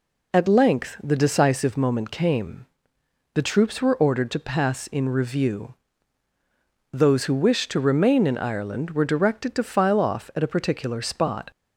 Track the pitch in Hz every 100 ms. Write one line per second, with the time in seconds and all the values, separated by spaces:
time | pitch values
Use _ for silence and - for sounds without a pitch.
0 | _ _ _ 180 180 208 262 131 - -
1 | 143 147 143 - 143 131 139 127 131 117
2 | 110 - 170 131 92 76 - _ _ _
3 | _ _ _ 156 135 202 220 - 254 262
4 | 151 123 120 156 - 139 135 135 - 147
5 | 131 131 123 139 131 104 113 - _ _
6 | _ _ _ _ _ _ _ _ _ 131
7 | 147 135 - 135 196 247 - 160 135 143
8 | 214 277 170 123 120 107 101 104 165 151
9 | 151 151 202 220 247 - 233 - 190 208
10 | 131 104 - - 156 180 - - 127 117
11 | - - 160 101 - _ _